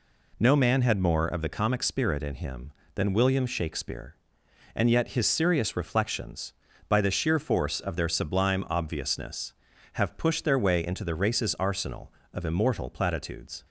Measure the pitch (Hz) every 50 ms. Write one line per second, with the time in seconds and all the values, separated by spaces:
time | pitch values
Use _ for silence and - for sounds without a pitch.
0 | _ _ _ _ _ _ - - 110 120 147 143 131 120 127 139 123 123 110 98
1 | 92 87 80 80 80 - - 82 78 78 - - 104 117 127 - - - - -
2 | 127 98 78 71 73 73 69 64 85 69 65 60 64 71 - _ _ _ _ -
3 | 98 101 95 104 123 131 135 135 127 123 - - 87 80 - - - - 65 57
4 | 57 62 - _ _ _ _ _ _ _ _ _ - - - - 113 120 117 120
5 | 120 - - 143 139 - - - 160 180 175 147 110 - - - 85 - - 110
6 | 107 - - - - 55 - - - - _ _ _ _ _ - - _ 104 107
7 | 98 98 - - - 156 160 147 - - 117 92 76 71 - - - 98 85 85
8 | 85 80 - - 95 76 90 92 95 98 95 95 - - 80 85 82 76 85 71
9 | 67 - - - 57 55 - - - - _ _ _ _ _ - - - _ -
10 | 104 92 - - - 160 160 - - 160 139 131 104 95 90 87 82 87 90 -
11 | 98 85 80 82 98 107 120 - 117 101 - - 92 98 95 - - 69 58 52
12 | 52 - _ - _ _ - - 85 80 82 90 107 131 120 - 67 64 - -
13 | 98 90 82 73 - - 64 55 58 - - - - _